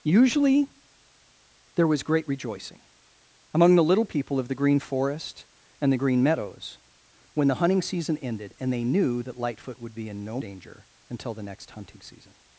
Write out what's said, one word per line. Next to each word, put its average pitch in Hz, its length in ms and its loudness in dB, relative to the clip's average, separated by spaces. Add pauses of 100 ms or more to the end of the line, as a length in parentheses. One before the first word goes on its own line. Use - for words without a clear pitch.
Usually 269 640 4 (1080)
there 170 120 4
was 151 160 0
great 160 240 0
rejoicing 123 540 -8 (720)
among 175 220 6
the 175 80 6
little 190 220 2
people 139 340 -4
of 123 80 -6
the 131 80 -4
Green 143 240 2
Forest 139 680 -6 (340)
and 139 140 2
the 127 40 0
Green 127 260 2
Meadows 131 560 -2 (540)
when 147 140 2
the 135 80 2
hunting 185 260 2
season 160 360 -4
ended 107 420 -8
and 127 140 -2
they 120 100 -4
knew 123 400 0
that 120 140 -12
Lightfoot 120 420 -8
would 113 140 -12
be 110 160 -8
in 104 160 -8
no 113 140 -6
danger 92 480 -14 (220)
until 120 260 -8
the 107 80 -10
next 101 300 -12
hunting 101 300 -16
season. - 320 -20 (240)